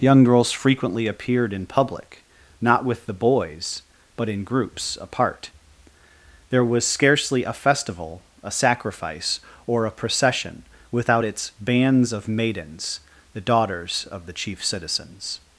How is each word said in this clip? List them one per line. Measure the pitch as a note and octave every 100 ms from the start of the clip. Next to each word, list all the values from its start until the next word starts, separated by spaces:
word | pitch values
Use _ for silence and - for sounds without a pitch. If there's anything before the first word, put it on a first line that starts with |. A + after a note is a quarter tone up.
Young | B2+ C3+
girls | B2 B2 A#2
frequently | - C3+ C3 A#2+ G2+
appeared | A2 G2 - B2 A#2
in | G2 F#2
public, | - B2 F2 - - _ _ _ _
not | A#2 B2
with | C3 A#2
the | -
boys, | F#2 A#2 C3 E2 D#2 - - _ _ _ -
but | A#2
in | G2+
groups | G2 C3 G#2 - - -
apart. | - - A2+ - - - _ _ _ _ _ _ - - _
There | B2+
was | A#2+ A#2+ -
scarcely | - C#3 C#3+ - C3
a | A2+
festival, | - C#3+ C#3+ - F2 D#2+ E2+ _ _
a | G2+
sacrifice, | - B2+ A#2+ G#2+ - D#2+ D#2 - - - - -
or | A#2+
a | A2
procession | - A2+ - C3 - E2+ E2 - - -
without | A#2+ A#2 A#2
its | A2 G2 - _
bands | G#2 B2 C3 C3 A#2+
of | G#2+ A2
maidens, | A2 A2+ G2 D#2 D#2+ - - _ - _
the | G#2+
daughters | G2 A2+ A2 F2 E2+ - -
of | G2 E2+
the |
chief | E2+ - F#2
citizens. | - G2+ D#2+ - D#2 G2 - - _